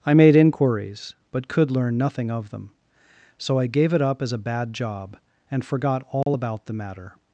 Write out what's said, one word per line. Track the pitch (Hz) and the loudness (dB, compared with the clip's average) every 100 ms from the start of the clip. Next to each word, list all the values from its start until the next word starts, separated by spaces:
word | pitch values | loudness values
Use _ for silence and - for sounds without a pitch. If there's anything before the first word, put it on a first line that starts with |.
I | - | 6
made | 151 156 | 8 8
inquiries, | 151 156 - 135 110 98 101 - _ _ | 8 6 4 0 0 -6 -12 -18 _ _
but | 131 127 | -8 -4
could | - 151 | 0 0
learn | 131 123 | 0 -2
nothing | 117 139 - 113 | -2 -2 -4 -6
of | 117 104 | -6 -8
them, | 107 101 _ _ _ _ _ _ _ | -14 -16 _ _ _ _ _ _ _
so | - 131 | -2 -2
I | 127 | 0
gave | 135 160 | 2 2
it | 165 | 2
up | 135 135 | 0 -2
as | 127 | -6
a | 117 | -6
bad | 104 117 120 | -6 -6 -6
job, | 113 117 101 95 - _ _ _ | -6 -8 -8 -12 -18 _ _ _
and | 135 | -6
forgot | - 135 139 131 - | -4 -4 -2 -4 -4
all | 135 139 | -4 -2
about | 139 117 110 - | -2 -4 -8 -8
the | |
matter. | 110 101 95 90 _ _ | -10 -10 -14 -16 _ _